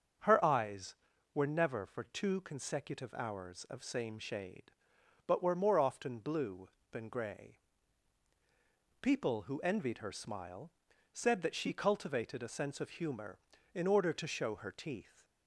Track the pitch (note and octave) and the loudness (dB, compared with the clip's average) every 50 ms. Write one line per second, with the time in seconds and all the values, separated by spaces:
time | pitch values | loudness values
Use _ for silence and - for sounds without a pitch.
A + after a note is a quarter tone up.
0 | _ _ _ _ - G3+ A3 G#3+ - D#3+ C#3+ B2 A2 G#2 G2+ G2 F#2 - - _ | _ _ _ _ 6 8 8 8 8 6 6 4 2 0 -6 -8 -10 -12 -16 _
1 | _ _ _ _ _ _ _ D3+ C#3+ C#3+ D3+ E3 E3+ D3+ B2+ G#2+ F#2+ - - - | _ _ _ _ _ _ _ 0 2 2 4 4 4 4 2 -2 -4 -4 -6 -8
2 | A#2 - - - - G3 F#3+ F#3+ F#3 - D#3 C3 - - D#3 C#3+ - - D3 - | -8 -6 -6 -2 0 0 0 0 -2 -6 -8 -8 -4 -2 -4 -4 -4 -6 -8 -8
3 | C3 A2+ - - B2 A2+ G#2 G2 F#2 F2+ F2+ - - - - - - - - B2+ | -8 -8 -6 -4 -4 -2 -2 -4 -6 -8 -12 -14 -10 -10 -10 -10 -8 -6 -4 -4
4 | A#2 A2+ A2 G#2+ - - A#2 G#2 F#2+ F#2 F#2+ - _ - _ _ _ _ _ _ | -4 -4 -6 -8 -6 -6 -6 -6 -6 -8 -12 -16 _ -20 _ _ _ _ _ _
5 | _ _ _ _ _ - F3 - F#3 F3+ F3 F3 G3 G#3+ G3+ E3 C#3 C3 - - | _ _ _ _ _ 0 0 2 4 0 2 4 4 6 6 6 6 4 2 -2
6 | - C#3+ B2 A2+ G2+ C#3+ D#3 D#3+ C3+ G2+ F#2 F2+ F#2+ - _ _ _ _ - A#2+ | -8 -8 -8 -4 -4 -2 0 0 0 -2 -4 -8 -14 -18 _ _ _ _ -10 -10
7 | A2+ A2 - B2 A2+ G#2 F#2 - G#2+ G#2+ A2+ _ _ _ _ _ _ _ _ _ | -10 -6 -4 -4 -4 -4 -6 -10 -16 -20 -20 _ _ _ _ _ _ _ _ _
8 | _ _ _ _ _ _ _ _ _ _ _ _ _ _ _ _ _ _ _ _ | _ _ _ _ _ _ _ _ _ _ _ _ _ _ _ _ _ _ _ _
9 | - B3 C#4+ C4 - D3+ A#2 G#2+ G2 A#2 C3+ - - F3 G3+ A3 C#3+ B2 A2 - | 2 2 2 4 4 2 2 2 -2 -4 -6 0 0 0 0 2 0 -2 -2 -2
10 | A2 G2 F#2 - - A#2+ G#2+ G2 F2 F2 F2+ G2 D3 E3+ _ _ _ _ _ _ | -6 -6 -6 -6 -8 -6 -6 -6 -6 -10 -10 -12 -12 -14 _ _ _ _ _ _
11 | _ _ _ - - A#3+ A#3+ F#3+ E3 E3 - - - F3 - - - G3+ G#3 - | _ _ _ 0 2 2 2 2 0 -4 -2 -2 -4 -4 -4 2 2 2 2 2
12 | - D3+ C3+ B2 A2 - - A#2+ A#2+ A2+ - - D3 C#3+ C#3 - D#3 - - - | -2 -2 -2 -2 -2 -2 -6 -6 -6 -6 -4 -4 -4 -4 -2 -6 -8 -8 -6 -4
13 | E3+ D#3 B2+ G#2 G#2 G2 F#2 _ _ _ - _ _ _ _ G3 E3+ F#3 G3+ G3+ | -4 -4 -4 -4 -6 -10 -12 _ _ _ -20 _ _ _ _ -2 2 6 6 6
14 | F3 E3+ D3 - E3 C#3+ - - C#3 A2+ G#2+ - - G2 - - - D#3+ C3 F#2+ | 6 4 0 0 -4 -6 -2 -2 -2 -2 -2 -4 -6 -8 -8 -6 -8 -6 -6 -6
15 | - - _ - _ _ _ _ _ | -8 -14 _ -20 _ _ _ _ _